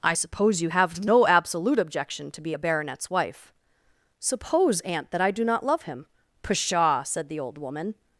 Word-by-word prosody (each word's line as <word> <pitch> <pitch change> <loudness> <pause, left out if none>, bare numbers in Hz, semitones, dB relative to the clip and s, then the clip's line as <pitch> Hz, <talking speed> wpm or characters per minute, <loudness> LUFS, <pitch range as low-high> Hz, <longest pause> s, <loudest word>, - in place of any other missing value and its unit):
"I - - +4
suppose 175 +4 +1
you 170 - -1
have 180 +1 +1
no 225 +4 +6
absolute 175 - +3
objection 150 -2 -4
to - - -14
be 160 0 -6
a - - -4
baronet's 155 -5 -3
wife." 185 -1 -3 0.7
"Suppose, 320 - +1
aunt, 170 -5 -6
that 175 +1 -2
I 190 +1 +3
do 230 +3 -2
not 230 +1 0
love 320 +3 +1
him?" - - -12 0.4
"Pshaw!" 175 -5 +2
said 160 - -4
the 155 -1 -8
old - - -9
woman. 150 +9 -8
175 Hz, 185 wpm, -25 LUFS, 160-215 Hz, 0.7 s, no